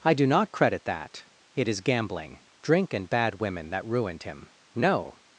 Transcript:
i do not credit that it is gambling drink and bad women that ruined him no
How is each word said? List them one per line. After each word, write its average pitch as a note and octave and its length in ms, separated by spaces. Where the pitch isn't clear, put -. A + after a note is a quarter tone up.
i E3 100
do C#3 120
not E3 260
credit G#2+ 340
that - 400
it B2+ 120
is G2+ 140
gambling F#2 580
drink E3+ 320
and G2 160
bad A2+ 300
women F2+ 300
that F#2 160
ruined A2+ 380
him C#2+ 280
no A#2+ 440